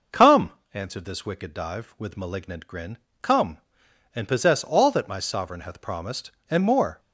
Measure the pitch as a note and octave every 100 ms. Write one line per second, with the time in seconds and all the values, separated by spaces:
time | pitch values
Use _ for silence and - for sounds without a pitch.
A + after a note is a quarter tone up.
0 | _ - C4 C#4+ F2+ _ _ G2+ G2 G2+
1 | F2+ F2+ G#2 F#2 F2 D#2+ E2+ G2 A2+ _
2 | G#2+ G2 F2+ F#2+ F2+ E2+ - F2+ E2+ A2+
3 | _ _ - C4 F#2 D#2 _ _ _ _
4 | _ A#2 A2 C3 F3 C#3+ - D#3+ C#4 G3+
5 | - G2 - G#2 F#2 F2 E2+ - - F2
6 | F2+ C3 - _ _ E3 G3 C4+ G#2 -
7 | _